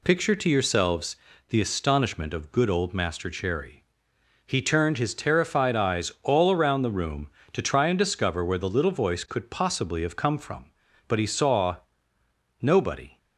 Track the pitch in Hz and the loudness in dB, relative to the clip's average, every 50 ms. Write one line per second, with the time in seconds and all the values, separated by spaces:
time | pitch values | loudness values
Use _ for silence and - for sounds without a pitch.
0 | _ - 180 180 - - 208 202 - 180 143 139 120 - - 110 92 87 87 85 | _ 2 2 2 2 0 0 0 2 2 2 2 2 2 2 2 4 2 0 -2
1 | 92 - - _ _ - - _ _ _ - 110 98 - - - - 143 139 139 | -4 -8 -12 _ _ -20 -20 _ _ _ 0 0 0 0 -4 -2 0 2 2 2
2 | 131 104 - - 80 76 82 82 78 - - 120 123 104 90 87 90 85 - 92 | 2 0 -4 -6 -8 -6 -6 -8 -10 -2 0 0 2 2 2 0 0 -2 -2 -4
3 | 87 85 82 - - 92 - - - 92 85 76 69 - - - _ _ _ _ | -4 -4 -6 -8 -10 -10 -8 -6 -4 -4 -4 -4 -8 -12 -20 -20 _ _ _ _
4 | _ _ _ _ _ _ _ _ _ - - 131 - - 156 156 156 156 156 117 | _ _ _ _ _ _ _ _ _ -4 -4 -2 0 2 2 2 2 2 0 -2
5 | 117 101 - - - 147 156 165 165 - - 143 131 127 117 110 101 92 90 87 | -4 -4 -4 -4 0 2 2 2 2 2 0 0 2 2 2 2 0 0 0 -2
6 | 87 - - _ _ - 139 156 175 185 190 170 156 143 139 139 127 120 104 92 | -4 -6 -10 _ _ 2 4 4 4 4 2 2 2 0 0 0 0 -2 0 -2
7 | 85 80 76 73 73 - _ _ - - - - - - - 139 147 165 180 185 | -2 -2 -4 -8 -10 -12 _ _ -20 -10 -10 -6 -4 0 2 2 2 2 0 0
8 | 202 - - - 110 95 90 90 87 87 92 90 95 95 92 127 156 196 175 - | -2 -2 -2 -2 -2 -2 0 -2 -2 0 -2 -2 -2 -2 0 0 0 0 0 0
9 | 113 90 87 87 - _ - 113 - - - - 185 180 - - 101 82 85 82 | 0 0 -2 -4 -6 _ -8 -8 -8 -8 -6 -4 -2 -2 -2 -4 -4 -4 -2 -4
10 | 82 85 - - - 147 151 143 - - - - - _ _ _ _ _ _ _ | -4 -4 -4 -2 0 0 0 -2 -6 -10 -12 -12 -12 _ _ _ _ _ _ _
11 | _ _ 151 - 110 101 - - 151 139 127 104 92 90 87 - _ _ _ _ | _ _ 0 0 0 -2 0 0 2 4 4 4 2 0 -2 -4 _ _ _ _
12 | _ _ _ _ _ _ _ _ _ _ _ _ - 131 175 196 135 92 71 - | _ _ _ _ _ _ _ _ _ _ _ _ 2 4 4 4 4 2 -6 -8
13 | 64 67 _ _ _ _ _ | -12 -20 _ _ _ _ _